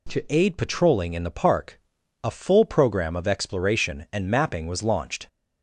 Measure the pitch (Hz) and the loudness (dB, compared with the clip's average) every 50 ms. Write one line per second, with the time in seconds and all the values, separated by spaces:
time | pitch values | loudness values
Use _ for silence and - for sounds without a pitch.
0 | _ - - 139 - - 135 160 185 208 - - 110 - - - 175 170 135 98 | _ -6 -6 -6 -4 0 0 2 2 2 0 -4 -6 -6 0 2 4 4 4 2
1 | 87 85 85 85 87 85 - - - 175 113 78 - - - _ _ _ _ _ | 0 -4 -4 -4 -4 -6 -4 2 2 4 4 2 -2 -8 -20 _ _ _ _ _
2 | _ _ _ _ - 117 - - - - 185 214 226 - - - 143 120 104 95 | _ _ _ _ -8 -8 -8 -6 0 4 4 4 4 4 4 4 4 4 4 0
3 | 82 80 82 87 85 101 98 - - - - 92 87 98 113 110 - - 73 71 | -2 -2 -4 -2 -2 -2 -2 -2 -4 -6 -4 -2 0 0 0 0 -2 -4 -6 -12
4 | 78 _ - 104 92 92 110 131 151 - - 85 80 82 90 87 104 110 107 85 | -12 _ -6 -6 -2 0 0 0 0 -2 -4 -6 -6 -6 -6 -4 -2 0 0 -2
5 | 67 - - - - _ _ _ _ _ _ _ | -2 -6 -10 -12 -12 _ _ _ _ _ _ _